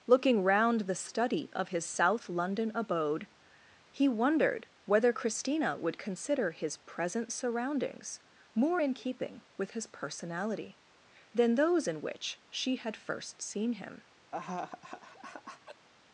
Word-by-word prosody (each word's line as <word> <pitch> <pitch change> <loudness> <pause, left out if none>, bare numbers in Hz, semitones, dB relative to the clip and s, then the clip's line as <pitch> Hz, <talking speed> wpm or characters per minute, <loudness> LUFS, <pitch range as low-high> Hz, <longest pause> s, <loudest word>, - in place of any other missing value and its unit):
Looking 250 -4 +7
round 220 +4 +6
the 190 -2 -2
study 230 +5 -1
of 190 0 -2
his 170 -3 -2
South 180 +6 +3
London 190 +5 -1
abode, 175 -5 -1 0.6
he 280 - +4
wondered 280 - +3 0.2
whether 225 +4 +6
Christina 265 +6 0
would 165 -1 -2
consider 210 +2 -1
his 160 -1 -5
present 225 +8 -4
surroundings 250 +2 -2 0.4
more 310 +9 +4
in 285 -4 +2
keeping 255 -2 -7
with 195 0 -4
his 225 -2 -6
personality, 175 +8 -6 0.5
than 235 -1 +5
those 315 +3 +4
in 155 -3 -2
which - - -5
she 260 -1 -1
had 225 -3 -6
first - - -8
seen 220 +4 -2
him. 195 -4 -12
225 Hz, 125 wpm, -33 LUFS, 190-255 Hz, 0.6 s, Looking